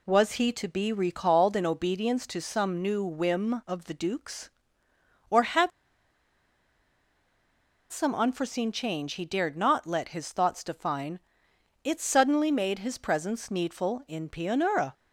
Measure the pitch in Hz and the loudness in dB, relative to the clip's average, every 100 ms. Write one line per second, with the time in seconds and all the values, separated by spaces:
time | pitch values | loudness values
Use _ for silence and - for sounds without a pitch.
0 | - 196 214 - 240 240 190 190 208 208 | 4 4 4 2 0 0 -6 -2 -2 0
1 | 180 - 185 165 196 208 175 160 180 190 | -2 0 4 6 6 4 0 0 -2 0
2 | 226 247 - 180 - 220 196 175 190 208 | 0 -2 -4 -8 -4 -2 -2 -2 -2 -2
3 | 190 156 175 175 214 240 - 180 - 156 | -2 -2 0 2 0 -4 -6 -8 -8 -4
4 | 170 254 - - - _ _ _ _ _ | -4 -4 -8 -14 -16 _ _ _ _ _
5 | _ _ _ 220 233 320 349 _ _ _ | _ _ _ 4 4 4 2 _ _ _
6 | _ _ _ _ _ _ _ _ _ _ | _ _ _ _ _ _ _ _ _ _
7 | _ _ _ _ _ _ _ _ _ - | _ _ _ _ _ _ _ _ _ -2
8 | 302 - 240 254 262 - 226 - 233 160 | -2 2 0 0 -4 -2 -2 -2 -4 -4
9 | 143 - 170 190 165 147 220 302 160 170 | -6 -8 -4 -2 -2 0 2 2 0 -4
10 | - 170 147 - 180 - - 160 170 143 | -4 -8 -6 0 0 0 -10 -6 -4 -4
11 | 143 180 _ _ _ _ _ _ 269 320 | -6 -10 _ _ _ _ _ _ -4 -4
12 | - 269 262 294 311 277 190 196 214 - | 2 4 6 4 2 2 0 -2 -6 -8
13 | - 156 175 226 - 185 170 - 180 247 | -2 -2 0 -6 -4 -2 -2 -2 -2 -2
14 | 285 160 160 - 170 254 359 415 139 - | -8 -10 -8 -6 -2 0 2 0 -2 -8
15 | _ | _